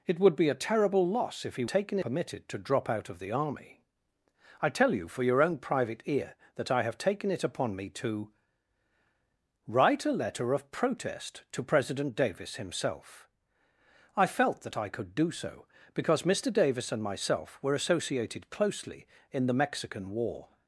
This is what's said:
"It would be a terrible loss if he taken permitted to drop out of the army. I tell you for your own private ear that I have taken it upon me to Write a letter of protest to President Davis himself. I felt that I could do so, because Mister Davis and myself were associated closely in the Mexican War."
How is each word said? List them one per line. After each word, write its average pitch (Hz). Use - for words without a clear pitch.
"It 170
would 185
be 156
a -
terrible 196
loss -
if 107
he 123
taken 202
permitted 117
to 104
drop 127
out 107
of 90
the 95
army. 139
I -
tell 240
you 90
for 127
your 123
own 160
private 123
ear 143
that -
I 123
have 113
taken 202
it 165
upon 123
me 95
to 107
Write 147
a 302
letter 123
of -
protest -
to -
President 135
Davis 95
himself. -
I 196
felt -
that -
I 107
could 92
do 160
so, -
because 156
Mister 190
Davis 143
and 110
myself 98
were 139
associated 135
closely -
in 131
the 127
Mexican 123
War." 98